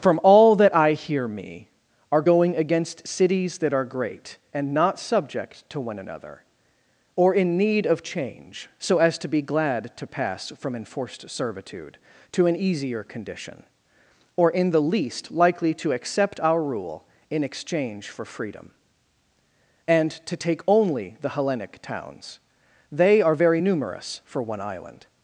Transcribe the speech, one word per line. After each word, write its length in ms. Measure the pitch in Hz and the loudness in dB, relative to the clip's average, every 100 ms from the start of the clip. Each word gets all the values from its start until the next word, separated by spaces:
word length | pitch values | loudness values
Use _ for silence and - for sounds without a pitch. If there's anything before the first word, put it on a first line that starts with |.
From 180 | 190 165 | 4 6
all 320 | 190 208 226 | 8 10 8
that 200 | 202 208 | 8 6
I 180 | 170 156 | 6 4
hear 340 | 151 - 143 120 | 2 -2 -2 -2
me 400 | 104 92 85 - _ _ _ _ | -6 -10 -16 -18 _ _ _ _
are 120 | 151 | 2
going 340 | 165 175 175 | 4 4 4
against 540 | 156 156 165 165 - - | 0 0 -2 -2 -10 -14
cities 500 | - 185 190 180 - | 0 2 2 -2 -2
that 160 | 151 | -2
are 100 | 135 | 0
great 540 | 123 127 110 95 - - _ | -2 -4 -6 -6 -18 -20 _
and 180 | 143 143 | -6 -2
not 280 | 143 180 196 | 0 0 -2
subject 680 | - 226 143 120 98 - _ | -2 -2 -2 -8 -10 -16 _
to 80 | 151 | -10
one 180 | 117 104 | -8 -10
another, 460 | 95 78 76 69 _ _ _ _ _ _ _ | -12 -14 -14 -20 _ _ _ _ _ _ _
or 180 | - 180 | 2 2
in 240 | 190 180 175 | 4 2 2
need 300 | 208 214 202 | 2 0 0
of 160 | 165 | -2
change, 680 | - 180 123 - 76 - - _ | -4 -8 -8 -10 -20 -20 -20 _
so 220 | - 214 | 0 2
as 180 | 165 156 | 2 0
to 100 | 151 | -4
be 140 | 151 | -4
glad 560 | 139 151 151 120 113 - | -2 -2 0 -2 -6 -14
to 80 | |
pass 480 | 127 - 117 92 - | -12 -6 -6 -6 -12
from 200 | - 143 | -10 -8
enforced 520 | 120 107 - 123 - - | -8 -10 -10 -10 -12 -14
servitude 680 | - 123 95 - - 73 - _ - _ | -8 -6 -8 -14 -14 -16 -20 _ -20 _
to 120 | - | 0
an 100 | 175 | 2
easier 480 | 175 190 156 135 117 | 2 0 -2 -4 -6
condition, 600 | 104 120 98 87 - - _ _ _ _ _ _ _ | -8 -12 -12 -12 -14 -18 _ _ _ _ _ _ _
or 160 | - 170 | 2 2
in 180 | 180 180 | 4 2
the 140 | 160 | 2
least 480 | 147 214 127 - - | 2 0 -2 -8 -8
likely 420 | 156 175 175 170 | 2 2 4 -2
to 200 | 160 160 | -2 -2
accept 460 | 123 - - 196 - | -4 -2 0 0 0
our 200 | 160 165 | 0 0
rule 460 | 147 113 90 78 _ _ _ | 0 -4 -6 -10 _ _ _
in 120 | 151 | -4
exchange 680 | 139 - - 165 127 104 - | -4 -8 -6 -4 -4 -8 -14
for 160 | - | -14
freedom; 440 | 110 - 107 90 82 _ _ _ _ _ _ _ _ _ _ _ - | -14 -10 -10 -10 -20 _ _ _ _ _ _ _ _ _ _ _ 2
and, 240 | 165 160 | 2 2
to 260 | - - 170 | -4 -10 -6
take 240 | 165 160 - | -4 -2 2
only 500 | 214 202 135 90 110 | 2 2 -2 -6 -8
the 80 | 139 | -6
Hellenic 520 | 147 135 127 98 - | -4 -4 -4 -8 -16
towns, 580 | - 107 76 69 - - _ _ _ _ _ | -12 -10 -10 -18 -20 -20 _ _ _ _ _
they 280 | 147 180 214 | 0 4 6
are 160 | 165 | 4
very 260 | 151 170 165 | 4 4 4
numerous 640 | 190 170 107 90 - - | 2 0 -4 -8 -12 -16
for 180 | _ 139 | _ -8
one 180 | 110 104 | -6 -8
island. 460 | 101 90 85 127 - _ | -8 -10 -14 -20 -20 _